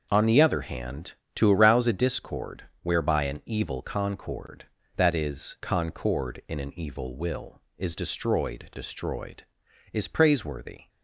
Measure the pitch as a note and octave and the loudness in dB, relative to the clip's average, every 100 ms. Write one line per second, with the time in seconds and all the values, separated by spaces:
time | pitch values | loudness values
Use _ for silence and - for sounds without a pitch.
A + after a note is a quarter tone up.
0 | _ G#2 A2+ A#2 D#3 D#2 C2+ B1+ B1 C#2 | _ 2 6 6 4 2 -6 -8 -8 -8
1 | - - _ - G#2+ G2 G#2+ A#2 A#2 G2 | -12 -18 _ 2 4 8 8 8 2 2
2 | B2+ - - C#2 G1+ - - _ F2 F2 | 0 0 -4 -8 -8 -12 -18 _ 0 2
3 | D2+ D2+ C#2 D2 - A2 E2+ C2 - G2+ | 4 2 0 -4 -4 -2 -2 -4 -4 -2
4 | G2+ G2+ - A#1+ - - - _ _ - | -2 -4 -6 -8 -10 -18 -20 _ _ 2
5 | F2+ D#2+ D2+ C#2 - - - F#2+ E2 - | 2 2 -2 -4 -8 -10 -2 -2 -2 -2
6 | A2 D#2+ C2 - - D2+ C#2 - D2+ C2+ | -2 0 -4 -8 -8 -6 -6 -8 -8 -6
7 | C2 B1+ E2+ C#2+ A2+ - _ _ F2+ D#2+ | -8 -4 -4 -4 -10 -20 _ _ -6 -4
8 | F2 - A#2 G2 C2+ A#1 - - - - | -4 -4 0 0 0 -6 -12 -12 -10 -6
9 | E2+ B1+ G1+ - _ _ _ _ _ A2 | -6 -6 -8 -14 _ _ _ _ _ -4
10 | - - D#3+ C#3 D2+ B1 - G1+ - _ | -4 4 4 4 -2 -8 -10 -16 -20 _